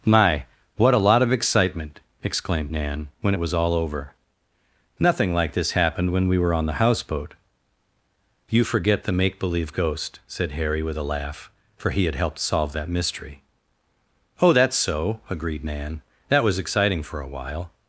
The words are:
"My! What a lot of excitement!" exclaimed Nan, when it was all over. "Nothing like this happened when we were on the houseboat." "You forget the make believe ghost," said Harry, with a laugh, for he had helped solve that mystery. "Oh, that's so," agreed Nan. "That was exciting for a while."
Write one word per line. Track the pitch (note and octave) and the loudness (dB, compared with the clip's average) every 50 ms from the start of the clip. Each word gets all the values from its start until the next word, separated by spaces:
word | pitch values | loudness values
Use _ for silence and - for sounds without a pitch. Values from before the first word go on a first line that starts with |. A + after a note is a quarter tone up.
| _ | _
"My! | A2 A2 A2 G#2 F2+ D#2+ C#2+ B1+ _ _ _ _ _ _ | 6 6 6 6 4 2 -2 -6 _ _ _ _ _ _
What | - A2 B2+ B2+ | 2 4 4 4
a | A2+ G2 | 6 6
lot | G2+ A2 A#2+ | 4 6 4
of | B2 A#2+ | 4 2
excitement!" | B2+ B2 - - - A2 F#2 F#2 D#2+ E2 D#2 D2+ - - _ _ _ _ - | 2 0 0 0 2 2 2 2 0 -4 -8 -8 -12 -18 _ _ _ _ -8
exclaimed | G2+ - - - - F2 D#2+ D2 C#2+ | -6 -6 -6 -4 -2 -2 -2 -2 -2
Nan, | D#2+ D#2 D2+ D2 D2 D2+ D2+ D2 _ _ | -4 -4 -4 -4 -4 -6 -8 -10 _ _
when | - G2+ | -2 0
it | G2 F2 | 0 0
was | E2+ D#2+ | 0 0
all | F2+ E2 E2+ E2+ | 0 2 2 2
over. | E2+ E2 E2 D2+ D2 D2 C#2 C#2 _ _ _ _ _ _ _ _ _ _ _ _ _ _ _ _ _ _ | 2 0 -2 -2 -4 -8 -10 -10 _ _ _ _ _ _ _ _ _ _ _ _ _ _ _ _ _ _
"Nothing | E3 F3 E3 - A#2 F#2 | 2 2 4 2 0 0
like | F2 E2+ E2 D#2 | 2 0 0 0
this | - F#2 E2+ - | -2 -2 -4 0
happened | - F2+ F2 D#2+ - - F2+ F2+ | 0 2 0 2 0 0 -2 0
when | F2 F#2 F#2 | 0 0 2
we | F#2 F#2 | 2 2
were | F2+ F2 E2+ | 2 2 2
on | E2+ E2 D#2+ | 0 0 0
the | D#2 D2 - | -2 0 0
houseboat." | A2+ A#2+ A#2 - - - D#2 D2 D2 - - _ _ _ _ _ _ _ _ _ _ _ _ _ _ _ _ _ _ _ _ _ _ _ | 2 2 2 0 -4 -6 -6 -6 -6 -10 -16 _ _ _ _ _ _ _ _ _ _ _ _ _ _ _ _ _ _ _ _ _ _ _
"You | A2+ A#2 A#2+ | 2 2 2
forget | - - G#2+ E2+ G#2 G#2 F#2+ - | 2 0 0 2 2 2 2 0
the | - | -2
make | F#2+ F2+ F#2 F#2+ - _ | 0 2 0 0 -2 _
believe | - F2+ E2+ F2 E2 D#2 | -4 -2 -2 -2 -2 -2
ghost," | - - F2 D#2+ D2+ D#2 - - - - _ | -2 -2 -2 -2 -2 -4 -8 -12 -14 -18 _
said | _ - - F2+ D2+ | _ -6 -6 -6 -4
Harry, | C#2+ D#2+ D#2+ D#2 D#2 D#2 | -2 -4 -2 -2 -2 -2
with | D#2+ D#2+ D#2 | -2 -4 -4
a | D2+ D2 C#2+ | -4 -4 -4
laugh, | D2 D2 C#2+ D2 D2 - - - _ _ _ _ _ | -4 -4 -6 -8 -10 -12 -16 -20 _ _ _ _ _
for | _ - G2 | _ -4 -2
he | - G2+ F#2 | 0 0 0
had | E2 D2+ | 0 0
helped | - F2 D2+ - - | -2 -4 -4 -4 -6
solve | - - - E2 D2+ D2 | -4 -2 0 -2 -2 -2
that | C#2+ D#2 D2+ E2 | -4 -8 -6 -2
mystery. | F2 F2 E2+ - - - - D2 C#2+ - _ _ _ _ _ _ _ _ _ _ _ _ _ _ _ _ _ _ _ - | -2 -2 -2 -4 -6 -8 -14 -16 -18 -20 _ _ _ _ _ _ _ _ _ _ _ _ _ _ _ _ _ _ _ 4
"Oh, | F3+ F3+ | 4 6
that's | D3+ B2 C3 C3 - | 6 6 4 4 2
so," | - - - D#2 D2+ D#2+ G2 A2+ - _ - | -2 -2 -2 -2 0 -2 -2 -4 -6 _ -8
agreed | F#2 D#2+ E2 E2 D#2 D2+ | -8 -6 -4 -6 -6 -4
Nan. | D2+ D#2 D2 D2 D2 D2 D#2+ D2+ _ _ _ _ _ | -6 -6 -6 -6 -6 -8 -8 -10 _ _ _ _ _
"That | _ C#3 C#3+ | _ 0 2
was | A#2+ G#2+ F2+ F#2 | 2 2 0 0
exciting | F2 - - G#2 G2+ G#2 F#2+ E2 | -4 -2 0 2 2 2 0 -2
for | - - - D2 | -4 -6 -8 -10
a | C#2 C2 | -10 -8
while." | C#2 C2+ C2 C#2 D2 D#2+ F2 E2 _ _ _ | -10 -10 -8 -8 -8 -8 -8 -10 _ _ _